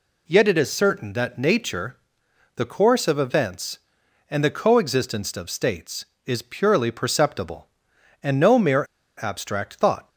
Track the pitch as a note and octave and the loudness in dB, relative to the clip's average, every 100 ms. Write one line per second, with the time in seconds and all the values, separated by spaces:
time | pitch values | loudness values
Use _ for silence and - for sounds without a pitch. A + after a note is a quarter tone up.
0 | _ _ _ F3 G#3+ E3+ C3+ - G3+ F#3+ | _ _ _ 4 4 2 0 2 0 0
1 | G#2 G#2 A#2+ - C#3+ A3+ - F2+ G#2 - | -6 -4 -4 -2 0 0 -2 -8 -8 -12
2 | _ _ _ _ _ - A#2+ - G#3 B3 | _ _ _ _ _ -8 -8 2 4 4
3 | - C#3+ B2+ D#3 G#2+ F2+ - - _ _ | 0 -2 0 0 -2 -6 -12 -12 _ _
4 | _ _ _ D3 D3 C#3 - A#3+ D3+ - | _ _ _ -2 -2 2 4 4 2 -2
5 | - A2 F2+ - F2 - C#3 E2+ - - | -2 -6 -6 -10 -10 -4 -4 -4 -10 -14
6 | - _ - A#2+ - - G3+ F#3+ A#2 - | -14 _ -6 -6 -6 -2 2 2 0 -4
7 | B2 - D3 - F2 E2 _ _ _ _ | -4 2 0 0 -10 -10 _ _ _ _
8 | _ _ C#3+ C3+ F3 B3+ E3+ C3+ C3+ _ | _ _ -2 4 4 6 4 0 -2 _
9 | _ - G#2+ G2 - G2+ G2+ - G3+ A2 | _ -10 -8 -8 -6 -6 -6 0 0 0
10 | - | -10